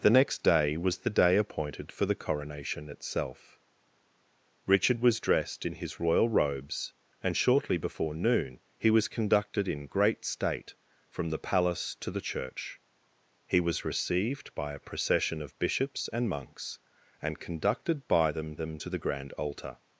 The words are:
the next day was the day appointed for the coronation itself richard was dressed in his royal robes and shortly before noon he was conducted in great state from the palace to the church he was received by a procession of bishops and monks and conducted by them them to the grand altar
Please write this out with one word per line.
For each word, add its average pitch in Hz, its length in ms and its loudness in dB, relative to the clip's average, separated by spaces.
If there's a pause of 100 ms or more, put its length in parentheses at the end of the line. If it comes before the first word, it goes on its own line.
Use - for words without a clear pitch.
the 107 80 6
next 127 320 4
day 78 360 4
was 90 220 0
the - 120 -2
day 92 260 6
appointed 80 540 -2
for - 160 -2
the 101 80 2
coronation 73 760 -6
itself - 680 -8 (1040)
richard 98 340 4
was 117 200 2
dressed - 440 0
in 85 120 -4
his 85 240 -8
royal 85 280 2
robes 73 680 -2 (280)
and 90 160 -2
shortly 127 400 2
before 80 380 -2
noon 82 460 0 (180)
he 113 100 4
was 110 180 4
conducted 104 600 0
in 73 180 -2
great 101 400 2
state - 480 -4 (340)
from 82 220 -4
the 78 80 -2
palace 90 640 0
to - 100 -6
the 95 120 -4
church - 580 -8 (680)
he 90 140 2
was 85 260 0
received 90 720 -2
by 73 180 -4
a 71 140 -12
procession - 520 0
of 73 200 -8
bishops - 520 -2
and 120 160 0
monks - 520 -6 (420)
and 78 160 -4
conducted 104 680 -2
by 80 240 4
them 78 240 -4
them 80 240 -6
to 85 160 -8
the 87 80 -2
grand 69 340 -4
altar 71 460 -6 (200)